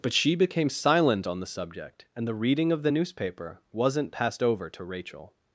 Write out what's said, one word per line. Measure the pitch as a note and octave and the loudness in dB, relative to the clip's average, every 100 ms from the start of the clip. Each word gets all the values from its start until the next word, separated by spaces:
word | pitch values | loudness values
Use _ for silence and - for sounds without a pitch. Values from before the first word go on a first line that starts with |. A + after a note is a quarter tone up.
But | B2 | 0
she | - C#3+ | 2 2
became | E3+ F3+ E3+ D3 | 4 2 2 0
silent | - C#3+ E3 D3+ G#2 | 2 4 6 6 4
on | F#2 F2+ | 0 -6
the | |
subject, | F#2 - F2 F2 D2 _ - | -6 -8 -8 -10 -14 _ -16
and | - A#2 | -6 -4
the | |
reading | A2 A#2 C#3 E3 | 0 0 2 2
of | D#3+ | 2
the | D3 | 2
newspaper | D3 F3 - F#2+ - E2+ - _ | 2 -2 -4 -6 -6 -12 -14 _
wasn't | G#2+ C3 D3 B2+ | 0 2 2 -4
passed | - A#2 - | -2 -2 2
over | A#2+ G#2+ E2+ | 0 0 -4
to | - | -10
Rachel. | F2+ F#2 - C#2 D#2+ _ _ | -8 -8 -10 -14 -20 _ _